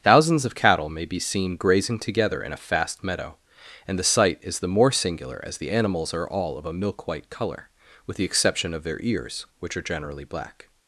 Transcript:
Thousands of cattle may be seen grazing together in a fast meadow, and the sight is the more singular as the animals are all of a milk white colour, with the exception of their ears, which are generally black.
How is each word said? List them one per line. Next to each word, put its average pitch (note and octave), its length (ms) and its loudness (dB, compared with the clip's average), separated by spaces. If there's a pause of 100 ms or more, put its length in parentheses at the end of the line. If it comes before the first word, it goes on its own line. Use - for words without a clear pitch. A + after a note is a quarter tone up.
Thousands D3+ 420 8
of A2+ 100 -4
cattle E2 340 6
may D#2+ 160 -6
be F2 140 -6
seen F#2 380 -2
grazing G2 420 2
together G#2 420 -2
in G#1 100 -8
a - 120 -10
fast - 400 -2
meadow, - 340 -6 (500)
and F#2 120 -2
the F2+ 40 -4
sight G2 380 4
is E2+ 160 -8
the F#2 100 -4
more G#2+ 240 6
singular D2 540 -4
as - 120 -10
the C#2+ 120 -8
animals G2+ 420 0
are E2+ 160 -4
all E2 300 -4
of C#2+ 80 -12
a D#2+ 80 -6
milk F#2+ 340 -4
white D#2+ 220 -8
colour, - 400 -6 (380)
with G2+ 100 -8
the F#2+ 100 -2
exception - 480 0
of D#2 120 -8
their E2 160 -4
ears, F#2 460 -4 (120)
which - 180 -8
are E2 60 -6
generally D2 420 -6
black. - 440 -12 (200)